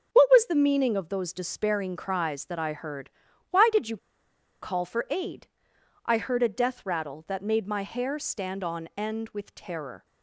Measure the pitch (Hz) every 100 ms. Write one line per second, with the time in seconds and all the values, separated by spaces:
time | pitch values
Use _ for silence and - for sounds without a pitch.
0 | _ 494 571 508 440 294 285 277 262 202
1 | 165 196 180 - 175 - 214 208 190 175
2 | - 185 165 143 - 165 160 151 156 143
3 | 131 _ _ _ _ 359 453 427 214 220
4 | _ _ _ _ _ _ - 180 180 233
5 | - 370 254 139 - _ _ _ _ _
6 | - 226 202 247 233 190 247 - - 165
7 | 151 147 - 190 202 220 190 208 196 247
8 | 254 294 - - 185 196 180 165 165 -
9 | 214 220 220 208 - - - 170 139 95
10 | _ _